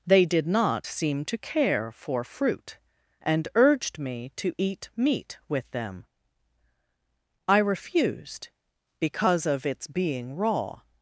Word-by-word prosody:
They 190 0 +8
did 165 -2 +1
not 215 +4 +2
seem 145 -3 -2
to 230 - -3
care 220 - 0
for 125 0 -4
fruit, 275 - -3 0.4
and 160 0 0
urged 260 - +5
me 130 -2 -7
to 185 -3 -2
eat 195 0 -3
meat 260 +2 0
with 135 -5 -3
them. 110 -7 -7 1.4
I 200 +1 +8
refused, 210 - -1 0.5
because 165 +1 +2
of 145 -1 0
its 140 +3 -3
being 140 -6 -3
raw. 215 +2 -1
165 Hz, 125 wpm, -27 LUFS, 135-205 Hz, 1.4 s, They